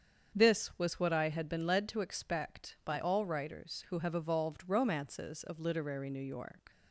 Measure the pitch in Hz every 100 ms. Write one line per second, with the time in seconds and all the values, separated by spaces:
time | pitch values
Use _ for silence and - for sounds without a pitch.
0 | _ _ - 202 226 208 - - 175 -
1 | 175 165 156 156 156 165 165 185 208 220
2 | 185 - - 170 143 - - - - 147
3 | 175 202 196 156 147 165 - - - 175
4 | 170 170 160 160 160 156 180 202 262 151
5 | 143 - - 156 - 160 165 165 147 139
6 | 139 135 135 131 - - - - -